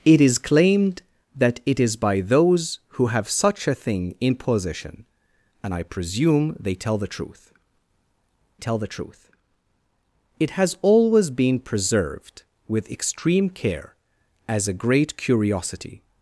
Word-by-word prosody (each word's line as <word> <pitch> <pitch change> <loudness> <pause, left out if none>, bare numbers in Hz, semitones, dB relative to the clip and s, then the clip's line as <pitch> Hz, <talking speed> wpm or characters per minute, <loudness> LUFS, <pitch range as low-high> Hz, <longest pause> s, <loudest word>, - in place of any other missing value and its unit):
"It 160 0 +8
is 135 -4 +6
claimed 185 +8 +3 0.3
that 120 -2 +1
it 135 -1 0
is 120 -4 +2
by 105 -3 0
those 165 - +3
who 125 - 0
have 110 -3 -2
such 205 -3 +1
a 145 - +1
thing 95 -7 -5
in 130 +1 +1
possession, 110 -7 -5 0.6
and 100 - -6
I 85 -1 -5
presume 135 - 0
they 95 -2 -4
tell 110 +4 -3
the 100 -1 -6
truth - - -13 1.0
tell 115 +2 -4
the 105 - -6
truth. - - -14 1.1
It 155 -3 0
has 185 0 0
always 215 -3 +5
been 130 0 +1
preserved 105 -6 -3 0.2
with 110 -3 -4
extreme 190 +4 0
care 115 - -6 0.5
as 105 -2 -1
a 100 - -3
great 130 +10 +1
curiosity. 105 -7 -2
125 Hz, 135 wpm, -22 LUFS, 105-160 Hz, 1.1 s, It